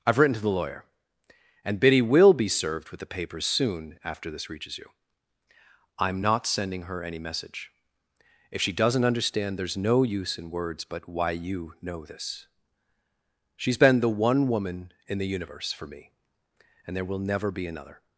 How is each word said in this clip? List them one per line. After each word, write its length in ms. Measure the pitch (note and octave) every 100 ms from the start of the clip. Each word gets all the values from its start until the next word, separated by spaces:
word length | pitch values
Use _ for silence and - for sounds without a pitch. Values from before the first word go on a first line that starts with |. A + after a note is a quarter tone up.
I've 120 | - A#2+
written 160 | D3
to 60 | A2+
the 100 | G#2
lawyer, 360 | F#2 D2+ C2+ - _ _ _ _ _ _ _
and 160 | - G2+
Biddy 220 | C3 C3
will 320 | A2+ D3 G3
be 140 | C#3+ G#2
served 420 | - E2 D#2+ -
with 100 | D#2
the 60 |
papers 400 | - G2 E2+ D#2+
soon 540 | - - C3 E2+ D#2 E2
after 280 | F2+ D#2+ E2+
this 180 | D#2 -
reaches 280 | D#2 D#2 -
you. 120 | - _ _ _ _ _ _ _ _ _ _ -
I'm 240 | F#2 F#2+
not 260 | G#2 A#2 -
sending 360 | - F#2+ F#2
her 200 | E2+ F2+
any 160 | E2+ E2
message. 520 | E2 E2 - - - _ _ _ _ _ _ _ _
If 120 | -
she 100 | -
doesn't 320 | F2 A2+ B2+
understand, 540 | B2 A#2 - A2 G2+ F#2
there's 180 | F2+ G2
no 260 | G2+ B2+
use 360 | B2+ G2+ F2+ -
in 120 | E2+
words 340 | F2 E2+ D#2+
but 240 | - E2+ -
why 240 | E2+ E2+
YOU 420 | E2+ F2 F#2+ E2 -
know 220 | F2+ E2+ D2+
this. 400 | - - - - _ _ _ _ _ _ _ _ _ _ _
She's 200 | - A#2+
been 240 | C#3 B2+
the 80 | A#2
one 380 | G#2 A2+ C#3 C3+
woman 460 | A2+ F#2+ F2+ F2+ _ -
in 120 | G2+
the 80 | G2
universe 460 | F#2+ E2+ C#2 -
for 140 | - D2+
me 260 | C#2+ - _ _ _ _ _ _ _ -
and 80 | F#2
there 80 |
will 140 | F#2 G2
never 320 | G2 G2+ G2+
be 160 | F#2 F2
another. 340 | D#2+ C#2+ D2 _